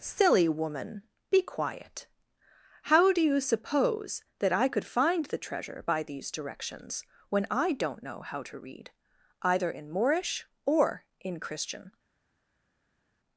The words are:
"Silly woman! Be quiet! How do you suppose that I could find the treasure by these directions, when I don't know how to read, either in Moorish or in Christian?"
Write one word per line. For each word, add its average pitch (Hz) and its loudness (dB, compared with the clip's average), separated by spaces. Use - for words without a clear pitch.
"Silly 226 4
woman! 156 -4
Be 381 6
quiet! - -8
How 359 6
do 359 2
you 285 4
suppose - 0
that 190 2
I 214 2
could 208 -2
find 311 0
the - -4
treasure - -8
by 156 0
these 143 -8
directions, - -10
when 202 2
I 302 0
don't 156 -2
know 127 -10
how 139 -8
to - -12
read, - -14
either 180 2
in 151 -10
Moorish 262 0
or 277 2
in 180 -8
Christian?" - -10